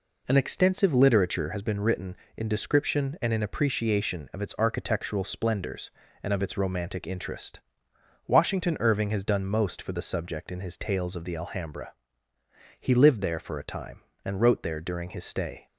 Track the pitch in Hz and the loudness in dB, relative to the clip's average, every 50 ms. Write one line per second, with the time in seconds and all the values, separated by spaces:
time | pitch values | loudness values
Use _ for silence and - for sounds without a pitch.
0 | _ _ _ _ _ - 135 139 - - - - 185 190 185 - - 175 143 127 | _ _ _ _ _ 2 2 4 4 2 2 4 4 4 4 2 2 4 6 6
1 | 135 135 120 104 92 87 - 90 76 80 95 104 107 110 104 101 104 110 107 - | 6 8 8 6 4 4 0 -2 -2 -2 -4 -4 -2 -2 -2 0 2 0 0 0
2 | 92 92 90 - - _ _ - 110 107 107 104 - - - 147 - - - 151 | -2 -8 -10 -12 -18 _ _ -6 -2 -2 0 -2 0 2 2 2 2 2 -2 -2
3 | 139 139 139 - - 117 113 110 107 101 - - 147 139 - - 117 110 107 104 | -2 -2 -4 -4 -2 0 0 0 -2 -4 0 0 0 0 0 0 0 2 2 2
4 | 98 - - 82 71 - - 98 104 - - - 113 113 - - - - 113 - | 0 -2 -6 -6 -8 -10 -6 -6 -6 -6 0 0 0 0 0 -2 -2 -2 -2 -2
5 | - - 107 98 95 - - - 110 113 110 101 87 65 - - - - _ _ | -2 -2 -2 -2 -2 -2 -4 -2 0 0 0 0 -4 -6 -8 -10 -14 -16 _ _
6 | _ _ _ _ - 101 101 95 98 - - 101 98 92 92 90 87 87 - 90 | _ _ _ _ -4 -2 0 0 0 -2 0 -2 -2 0 0 -2 -4 -4 -6 -6
7 | - 80 92 87 - - 64 - - - - - _ _ _ _ _ _ _ _ | -4 -4 -6 -6 -4 -8 -8 -8 -10 -14 -16 -18 _ _ _ _ _ _ _ _
8 | _ _ _ _ _ - 110 143 170 - 196 185 - 175 160 - 117 113 104 104 | _ _ _ _ _ 4 4 6 6 4 -2 -2 -2 -2 -2 2 2 2 2 2
9 | 104 101 107 101 98 - 104 98 95 95 104 113 107 92 - - - - 90 87 | 0 0 -2 -2 0 0 0 0 0 0 2 2 2 0 -2 -6 -8 -4 -4 -4
10 | - - - 87 82 - 82 78 - - 90 90 98 87 - - - - 101 95 | -4 -2 -4 -4 -4 -4 -8 -8 -6 -8 -8 -6 -6 -8 -8 -6 -4 -2 0 0
11 | 90 90 92 87 82 90 85 80 85 - - 95 85 78 73 78 64 - _ _ | 0 -2 -4 -6 -6 -4 -4 -4 -6 -6 -6 -6 -6 -6 -8 -10 -10 -12 _ _
12 | _ _ _ _ _ _ _ _ _ _ _ _ - - - _ - - 123 120 | _ _ _ _ _ _ _ _ _ _ _ _ -20 -20 -20 _ 0 2 4 8
13 | 139 151 127 104 92 87 82 80 - - 80 71 - - - 85 65 - 64 - | 8 6 6 4 -2 -2 -2 -4 -4 -6 -8 -6 -6 -8 -8 -8 -10 -10 -14 -18
14 | _ _ _ _ _ 95 98 95 113 120 110 - - 85 80 78 82 90 90 87 | _ _ _ _ _ -4 0 4 4 4 4 2 -2 -6 -4 -4 -4 -4 -4 -4
15 | 85 85 - 92 - - - 95 87 76 65 - _ _ _ | -6 -6 -8 -8 -8 -6 -4 -4 -4 -4 -6 -12 _ _ _